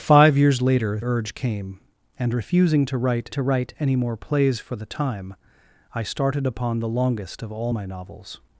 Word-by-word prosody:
Five 150 0 +8
years 140 -3 +4
later, 115 -5 +2
urge 120 -2 -2
came 100 -7 -5 0.4
and, 120 -2 -1
refusing 155 - +3
to 130 0 -3
write 120 -1 -1
to 140 - -2
write 130 -2 0
any 135 -3 +1
more 120 -2 -1
plays 135 +1 0
for 125 - -8
the 110 - -9
time, 105 -8 -5 0.6
I 115 - -3
started 135 +5 -1
upon 120 -2 -2
the 115 - -3
longest 115 -4 -2
of 110 - -8
all 115 +2 -4
my 110 -4 -3
novels. 95 +1 -12
120 Hz, 180 wpm, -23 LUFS, 110-135 Hz, 0.6 s, Five